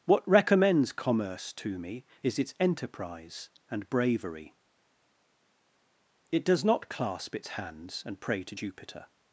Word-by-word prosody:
What 205 - +5
recommends 195 - +7
commerce 110 -7 -2
to 100 -4 -6
me 90 +8 -10 0.2
is 130 0 -1
its 135 - -2
enterprise 85 - -3 0.2
and 105 -2 -7
bravery. 115 -11 -1 1.8
It 165 - +1
does 185 -1 +4
not 220 +2 +3
clasp - - -5
its - - -7
hands 80 +3 -9
and 95 - -10
pray 105 -6 -2
to 105 - -12
Jupiter. 100 -1 -10
115 Hz, 130 wpm, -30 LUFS, -, 1.8 s, recommends